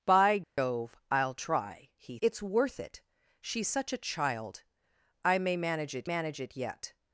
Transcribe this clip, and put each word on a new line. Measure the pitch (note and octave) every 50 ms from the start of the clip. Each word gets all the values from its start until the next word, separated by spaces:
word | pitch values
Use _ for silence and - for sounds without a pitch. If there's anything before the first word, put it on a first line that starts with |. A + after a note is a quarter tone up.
| _
'By | - F#3 F#3+ G3 G3+ G#3 G#3
Jove, | F3 _ _ C#3+ C3 B2+ B2 A#2 A#2 A2+ - _ _ _
I'll | C3+ C3+ C3+ C3 C3
try!' | - - - E3 C3+ G#2 G#2 F#2 - C#3 _ _
he; | _ - - B2 A#2
'it's | - A3+ - -
worth | G3+ G3 F#3 A3+ C#4 C4 - -
it | - - - - _ _ _ _ _ _ _ _
she's | - - - A#3 G#3 -
such | - C4+ C4 -
a | C4 A#3+
child | - - - E3+ D3 C#3 A#2+ A2+ A2 G2+ - - _ _ _ _ _ _ _ _ _ _ _ _ -
I | F3+ F#3 F#3+
may | F#3 F#3 F3+ F3
manage | E3+ E3 E3 D#3 D3+ C#3+ -
it | B2+ -
manage | - E3+ E3+ D#3+ D#3 D3 -
it | C3 A#2 -
yet!' | C3+ B2 G#2+ - _ - - _ _ _ _